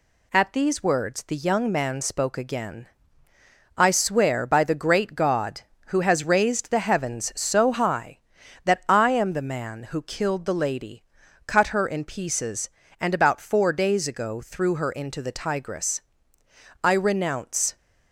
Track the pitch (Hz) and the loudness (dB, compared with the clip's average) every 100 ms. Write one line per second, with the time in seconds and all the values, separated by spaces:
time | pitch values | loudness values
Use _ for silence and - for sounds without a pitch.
0 | _ _ _ 190 196 269 285 285 185 135 | _ _ _ 0 2 0 0 0 0 0
1 | 107 - - 151 165 202 240 165 139 135 | 0 -8 -8 -4 0 0 0 0 -2 -4
2 | 135 - 131 - 127 131 110 98 123 _ | -4 -2 -4 -4 -8 -6 -8 -12 -18 _
3 | _ _ _ _ _ _ _ - 185 190 | _ _ _ _ _ _ _ 2 4 4
4 | - 202 185 120 120 151 156 151 151 175 | 0 2 4 2 2 2 4 0 4 2
5 | 214 151 151 123 104 - _ _ - 185 | 2 0 2 2 -2 -10 _ _ -2 0
6 | 185 165 151 180 226 247 - 233 196 175 | 2 2 4 4 4 -2 -2 -2 2 0
7 | 127 117 - - - 208 240 233 220 127 | 0 -6 -8 -6 0 2 2 2 -2 -2
8 | 113 - _ _ - - - 185 - 202 | -8 -20 _ _ -20 -6 0 0 4 4
9 | 233 254 196 156 135 127 113 110 117 156 | 4 2 0 -2 -6 -6 -8 -12 -8 -8
10 | - - 202 190 175 180 147 131 113 - | -8 -4 -2 -2 -4 -2 -2 -4 -10 -16
11 | _ _ _ _ - 214 208 214 190 151 | _ _ _ _ 0 2 4 0 -2 -4
12 | 151 - 175 - 120 101 - _ _ _ | -8 -8 -6 -4 -6 -8 -10 _ _ _
13 | 175 180 160 - - 214 190 160 190 202 | -4 4 4 4 0 2 2 2 0 0
14 | 147 123 113 113 - - 180 160 147 - | -2 -6 -6 -6 -10 -2 -2 0 -4 -4
15 | 143 143 127 - 165 147 127 82 - - | -8 -8 -8 -6 -6 -6 -6 -6 -6 -6
16 | _ _ _ _ _ _ - _ 175 190 | _ _ _ _ _ _ -20 _ 2 2
17 | 202 196 175 131 - - - - _ _ | 2 0 -2 -4 -6 -4 -4 -6 _ _
18 | _ | _